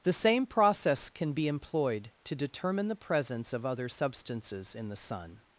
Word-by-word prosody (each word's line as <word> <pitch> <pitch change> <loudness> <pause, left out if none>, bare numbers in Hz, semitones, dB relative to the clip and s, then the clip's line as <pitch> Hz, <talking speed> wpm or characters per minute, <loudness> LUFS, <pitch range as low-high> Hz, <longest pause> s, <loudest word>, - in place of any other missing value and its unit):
"The 180 - +4
same 230 +8 +5
process 205 - +4
can 155 -3 -3
be 155 +1 +1
employed 140 -7 -1
to 160 - -5
determine 185 +8 -1
the 220 - -1
presence 130 - -2
of 125 +1 -3
other 125 -1 -2
substances 115 -7 -5
in 115 -1 -8
the 100 - -8
Sun. 90 -5 -10
140 Hz, 170 wpm, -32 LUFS, 115-175 Hz, -, same